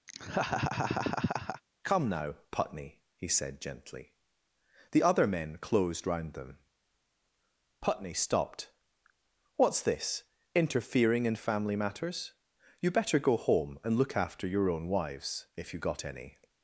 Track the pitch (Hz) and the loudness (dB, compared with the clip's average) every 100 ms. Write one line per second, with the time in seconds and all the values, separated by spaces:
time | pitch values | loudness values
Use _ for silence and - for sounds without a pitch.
0 | - - - - - - - - - - | -20 -16 -4 -2 -2 -2 -2 -2 -2 -2
1 | - - - - - - _ _ - 196 | -2 -2 -2 -2 -6 -10 _ _ 0 2
2 | 123 82 76 71 _ - - 78 69 _ | 2 0 -2 -8 _ -2 -2 -4 -12 _
3 | _ _ 90 - 69 69 - 64 - 65 | _ _ -2 0 -2 -6 -10 -10 -12 -14
4 | - _ _ _ _ _ _ - - 156 | -14 _ _ _ _ _ _ -20 0 4
5 | 165 190 120 90 78 80 - 110 90 82 | 4 4 4 2 -4 -8 2 2 4 0
6 | 90 85 80 71 65 65 _ _ _ _ | -2 -2 -4 -10 -12 -16 _ _ _ _
7 | _ _ _ _ _ _ _ _ - - | _ _ _ _ _ _ _ _ -2 -2
8 | 95 80 - 101 78 - - _ _ _ | -4 -4 0 0 0 -6 -16 _ _ _
9 | _ _ _ _ _ - 254 - - 76 | _ _ _ _ _ 2 2 4 0 0
10 | - - - _ _ 175 165 123 - 131 | -4 -6 -10 _ _ 2 2 0 2 4
11 | 113 117 117 113 - 104 104 104 101 - | 4 4 2 0 -2 0 0 0 -2 -2
12 | 165 180 - _ _ _ - _ 175 226 | -8 -6 -10 _ _ _ -20 _ 2 2
13 | 214 147 139 117 - 95 73 71 113 113 | 2 2 4 2 4 2 2 -6 -2 2
14 | 135 107 90 - 92 98 95 80 85 98 | 2 2 -2 -2 -2 2 2 0 0 -2
15 | 78 69 - - - - 82 85 85 76 | -2 -6 -8 -8 -10 -12 -8 -4 -2 -2
16 | 73 64 65 - _ _ | -6 -10 -14 -18 _ _